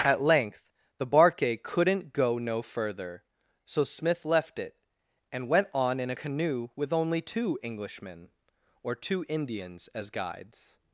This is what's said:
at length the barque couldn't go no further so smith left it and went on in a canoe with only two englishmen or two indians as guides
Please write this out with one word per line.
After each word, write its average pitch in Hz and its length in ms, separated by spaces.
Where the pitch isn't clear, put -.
at 139 160
length 139 520
the 135 80
barque 143 560
couldn't 175 500
go 120 280
no 117 240
further 95 600
so - 180
smith 165 420
left 160 320
it - 180
and 127 160
went 180 280
on 131 240
in 127 100
a 127 60
canoe 139 640
with 143 180
only 165 300
two 214 400
englishmen 101 680
or 123 120
two 185 320
indians 107 680
as 104 160
guides 95 680